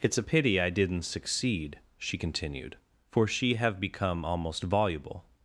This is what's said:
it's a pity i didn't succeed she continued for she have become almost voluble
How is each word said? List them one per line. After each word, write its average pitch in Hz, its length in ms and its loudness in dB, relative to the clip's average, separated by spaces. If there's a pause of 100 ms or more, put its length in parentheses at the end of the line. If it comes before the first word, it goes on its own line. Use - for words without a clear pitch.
it's - 160 2
a 120 60 0
pity 117 400 4
i 90 100 4
didn't 90 400 2
succeed 85 680 -4 (180)
she - 220 -6
continued 76 580 -6 (320)
for 113 180 4
she 120 280 0
have 110 260 0
become 90 460 -2
almost 82 360 -2
voluble 92 640 0 (200)